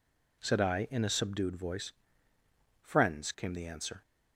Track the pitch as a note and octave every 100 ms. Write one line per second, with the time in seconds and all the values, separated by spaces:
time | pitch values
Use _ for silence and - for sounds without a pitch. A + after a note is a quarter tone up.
0 | _ _ _ _ - G#2+ G2 F2+ A2+ C3
1 | G#2 - G#2 G2+ F#2 F2+ F2+ F#2 - _
2 | _ _ _ _ _ _ _ _ - D#3
3 | G#2+ D2+ - - F#2+ F2 E2+ D#2 - F#2+
4 | _ _ _